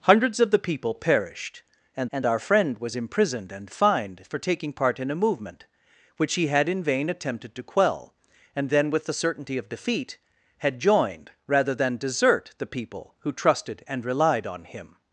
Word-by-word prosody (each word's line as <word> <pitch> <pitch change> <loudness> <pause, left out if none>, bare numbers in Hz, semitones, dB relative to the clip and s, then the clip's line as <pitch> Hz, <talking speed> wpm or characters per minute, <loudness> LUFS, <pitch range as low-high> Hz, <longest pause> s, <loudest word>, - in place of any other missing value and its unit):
Hundreds 220 +5 +7
of 235 -2 +5
the 210 -1 +5
people 135 -10 -3
perished, - - -1 0.3
and 130 -2 -4
and 135 -2 -2
our 115 -1 +2
friend 200 - +3
was 120 +1 -6
imprisoned 125 - -1
and 100 0 -12
fined 105 - +2
for - - -4
taking 170 -5 -2
part 130 -2 +1
in 130 +2 -4
a - - -3
movement, 220 +6 -2 0.5
which 155 -3 0
he 170 -3 +1
had 145 +3 +3
in 185 +1 -1
vain 145 0 0
attempted 125 -9 -6
to 125 0 -10
quell, - - +1 0.4
and 140 -1 -2
then, 145 0 +4
with 155 0 0
the 155 - -4
certainty 145 -5 -2
of 125 - -7
defeat, 255 - -4 0.4
had 140 -5 -1
joined, 105 - +2 0.2
rather 140 -1 +3
than 130 -3 0
desert 130 -1 +2
the - - -4
people - - -10
who - - -4
trusted - - +1
and 130 -3 -5
relied 150 +5 +2
on 90 -2 -9
him." - - -15
140 Hz, 185 wpm, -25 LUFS, 125-170 Hz, 0.5 s, Hundreds